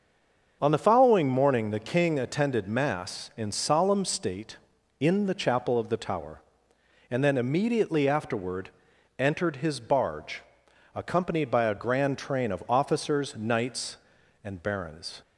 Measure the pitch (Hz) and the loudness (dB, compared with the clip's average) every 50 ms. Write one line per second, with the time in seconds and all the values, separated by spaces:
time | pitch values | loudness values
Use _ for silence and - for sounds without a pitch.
0 | _ _ _ _ _ _ _ _ _ _ _ _ 139 147 156 143 - 208 220 247 | _ _ _ _ _ _ _ _ _ _ _ _ 2 2 2 4 6 6 8 8
1 | 262 247 220 190 151 131 127 131 139 143 135 120 110 107 104 107 - - - 175 | 8 8 6 4 4 2 2 4 4 4 4 2 0 0 -4 -4 -4 0 0 2
2 | 175 170 156 139 120 - - 147 147 143 123 113 92 95 110 127 143 143 101 90 | 2 2 0 -2 -2 -4 -2 0 0 2 0 -2 -2 0 -2 -2 0 0 -2 -4
3 | 90 101 - - - - _ - 110 107 - - - - 151 160 185 196 202 202 | -6 -10 -12 -14 -14 -14 _ -6 -6 -4 -4 -4 0 2 2 2 4 2 2 0
4 | 190 - - - - 104 92 95 110 - - - _ _ _ _ _ _ _ _ | 0 -4 -4 -4 -4 -4 -6 -6 -10 -14 -18 -20 _ _ _ _ _ _ _ _
5 | 131 156 185 208 208 190 175 - - 143 123 127 - 143 123 120 110 104 113 107 | 2 2 2 2 0 -2 -2 -2 0 0 0 0 0 0 0 0 0 -2 -4 -4
6 | - - 98 85 73 76 78 - _ _ _ _ _ _ _ _ _ _ _ _ | -2 -6 -6 -6 -6 -10 -16 -18 _ _ _ _ _ _ _ _ _ _ _ _
7 | _ _ 123 123 143 143 139 131 117 127 143 175 214 233 240 226 185 - 160 151 | _ _ -2 2 2 2 2 2 0 0 0 0 0 0 2 0 0 2 2 2
8 | 139 135 143 151 147 - 131 104 90 92 90 92 95 - _ _ _ _ _ _ | 2 2 2 0 -2 -4 -6 -6 -4 -6 -6 -6 -8 -10 _ _ _ _ _ _
9 | _ _ _ - 131 143 156 - 180 170 147 127 151 165 143 123 113 - 143 131 | _ _ _ 0 0 0 0 0 -2 -4 -2 -2 -4 -4 -4 -4 0 2 2 2
10 | 110 87 78 76 76 - - - - _ _ _ _ _ _ _ _ _ _ 104 | 2 0 -4 -8 -10 -12 -14 -14 -14 _ _ _ _ _ _ _ _ _ _ -10
11 | - - - 175 185 - 170 160 147 120 123 120 117 110 104 - - 117 127 135 | -8 -2 -2 -2 0 0 -2 -2 -2 2 2 2 2 2 0 -2 -2 -2 0 2
12 | 143 139 135 - - - 139 131 127 110 92 90 - - 120 131 139 - 170 143 | 2 0 -2 -4 -4 -4 -2 -2 0 -2 -4 -4 -2 0 2 2 2 2 -2 -2
13 | - - 151 143 139 131 - 110 107 113 120 113 120 123 120 - - - - - | 0 -2 -2 -2 -2 -4 -8 -8 -2 0 0 0 0 -2 -6 -8 -10 -10 -12 -16
14 | _ _ _ _ _ _ _ _ - 104 98 90 - 104 104 98 90 80 76 85 | _ _ _ _ _ _ _ _ -12 -10 -10 -6 -4 -4 -2 -2 -6 -8 -12 -14
15 | 82 - - - _ _ _ | -14 -14 -14 -14 _ _ _